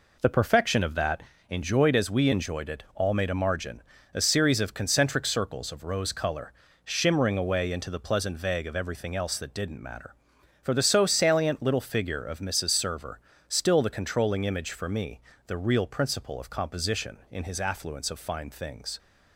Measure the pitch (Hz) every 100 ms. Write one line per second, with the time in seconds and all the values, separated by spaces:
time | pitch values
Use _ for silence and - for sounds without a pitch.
0 | _ _ 123 - - 233 226 117 85 78
1 | 78 80 - _ _ 90 82 120 151 123
2 | 95 110 139 104 82 78 76 76 - -
3 | 95 104 95 92 95 90 67 58 - -
4 | _ - - 151 151 120 104 - 98 -
5 | 139 139 - 120 98 67 65 76 80 98
6 | 95 - 92 78 - _ _ _ - -
7 | 170 165 117 98 90 92 90 87 95 87
8 | - 104 95 80 95 87 80 87 90 85
9 | 87 92 87 - 76 - 101 71 62 57
10 | - - _ _ _ _ - 127 131 208
11 | 196 - 165 160 156 143 127 131 - 117
12 | 87 76 57 80 95 - 90 - 95 80
13 | 73 - _ _ _ - - 170 110 -
14 | 95 120 110 98 101 92 80 - 85 107
15 | 82 - - - - 87 101 120 92 -
16 | 139 - - 65 65 - 87 90 95 110
17 | - - - 95 90 92 95 95 82 71
18 | - 80 - 80 71 - 80 62 - -
19 | _ _ _